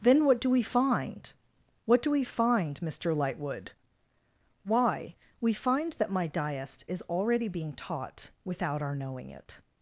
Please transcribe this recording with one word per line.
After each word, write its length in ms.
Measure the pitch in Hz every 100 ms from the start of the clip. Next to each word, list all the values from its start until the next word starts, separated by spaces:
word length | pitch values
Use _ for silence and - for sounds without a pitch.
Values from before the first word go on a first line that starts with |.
Then, 240 | 233 285
what 160 | 294 240
do 80 | 254
we 140 | 254
find? 680 | - 247 269 185 131 101 - - _ _ _ _
What 160 | - 240
do 80 | 294
we 140 | 285
find, 560 | 254 - 233 233 160 135
Mister 320 | 165 - 170
Lightwood? 540 | 151 139 147 143 117 92 _ _ _ _ _ _ _ _ _
Why, 500 | 190 226 240 143 - - _ _
we 100 | 226
find 400 | 208 254 269 330
that 160 | - 220
my 160 | 190 170
diest 600 | 170 151 139 135 - -
is 140 | 175 -
already 400 | 175 214 240 226
being 240 | 175 156
taught, 560 | 147 - 151 117 - - _
without 360 | 185 180 151 143
our 140 | 143
knowing 360 | 143 135 131 131
it. 260 | 135 - - _ _